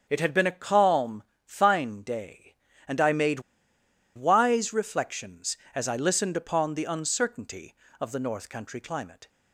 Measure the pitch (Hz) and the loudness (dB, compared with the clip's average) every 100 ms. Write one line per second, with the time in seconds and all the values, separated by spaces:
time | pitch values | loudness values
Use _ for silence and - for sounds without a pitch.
0 | _ 147 160 156 185 180 - 202 196 160 | _ -2 2 2 0 -2 2 6 6 4
1 | 117 107 _ _ _ - 202 190 123 104 | 0 -8 _ _ _ 2 4 4 -2 -8
2 | 101 117 90 69 - _ _ _ - 135 | -6 -8 -8 -18 -20 _ _ _ -6 2
3 | 151 151 151 143 - _ _ _ _ _ | 2 4 0 0 -8 _ _ _ _ _
4 | _ 120 139 202 240 233 226 220 208 156 | _ -4 4 4 6 2 0 -4 -2 -4
5 | 123 - 98 87 - - - 135 120 117 | -4 -8 -12 -10 -10 -10 -8 -6 -4 0
6 | 156 180 196 170 - 165 156 156 156 160 | 0 0 -2 -4 -2 -2 0 -4 -4 -4
7 | 156 - 233 - 107 95 78 _ _ _ | -4 -2 -2 -4 -14 -14 -16 _ _ _
8 | 123 131 131 104 - 120 104 123 - 160 | -6 -4 -4 -6 -8 -12 -10 -14 -8 -8
9 | 95 90 - _ _ | -8 -16 -20 _ _